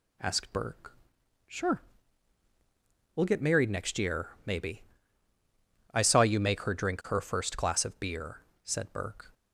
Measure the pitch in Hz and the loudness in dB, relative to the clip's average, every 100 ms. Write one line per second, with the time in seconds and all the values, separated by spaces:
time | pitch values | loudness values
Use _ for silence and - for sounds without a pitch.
0 | _ _ 98 - - 95 - - - - | _ _ -4 -4 -4 -6 -4 -10 -20 -20
1 | _ _ _ _ _ - 359 277 - - | _ _ _ _ _ -4 -2 -2 -4 -20
2 | _ _ _ _ _ _ _ _ _ _ | _ _ _ _ _ _ _ _ _ _
3 | _ - 185 208 143 165 117 92 - - | _ -2 0 2 4 4 4 0 -2 -2
4 | 92 80 82 - - 87 82 - - _ | 0 -2 -6 -10 -4 -4 -4 -8 -18 _
5 | _ _ _ _ _ _ _ _ _ 117 | _ _ _ _ _ _ _ _ _ 2
6 | 107 127 113 107 104 104 - 92 98 92 | 6 6 6 4 2 0 -2 -2 -2 -4
7 | - 95 - 92 - - 87 82 - - | -4 -4 -2 -4 -4 -2 0 0 -2 -4
8 | 95 82 78 - _ _ - 110 - - | -6 -6 -10 -14 _ _ -6 -6 -6 -6
9 | - - - _ _ | -8 -8 -20 _ _